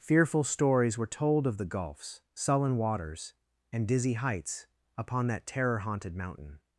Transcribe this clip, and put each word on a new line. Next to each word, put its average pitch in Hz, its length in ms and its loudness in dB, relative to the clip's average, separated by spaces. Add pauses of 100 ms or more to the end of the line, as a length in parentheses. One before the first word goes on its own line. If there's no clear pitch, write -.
Fearful 156 420 4
stories 127 540 4
were 117 80 -2
told 151 400 2
of 110 140 0
the 104 60 -2
gulfs, 85 580 -8 (100)
sullen 139 440 2
waters, 98 560 -2 (360)
and 113 160 -2
dizzy 123 280 2
heights 113 520 -4 (300)
upon 123 320 -2
that 113 180 -4
terror 123 340 -2
haunted 101 360 -6
mountain. 76 440 -10 (180)